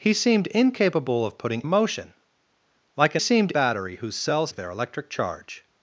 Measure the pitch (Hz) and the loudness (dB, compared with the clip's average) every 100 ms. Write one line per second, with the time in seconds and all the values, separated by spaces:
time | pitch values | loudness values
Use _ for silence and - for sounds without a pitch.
0 | 208 214 247 220 180 220 254 247 196 165 | 0 2 4 2 2 2 2 4 0 2
1 | 131 117 110 - 117 113 143 196 220 - | 0 -2 -2 -4 -4 -4 0 2 2 -4
2 | 87 _ _ _ _ _ _ _ _ - | -12 _ _ _ _ _ _ _ _ 0
3 | 151 160 - 240 196 147 127 107 95 92 | 2 2 2 2 2 2 0 0 -6 -8
4 | 113 - - 151 156 - 90 92 123 - | -8 -6 -2 -2 -2 -8 -10 -6 -6 -8
5 | - - 98 80 - - _ _ | -8 -4 -4 -6 -14 -20 _ _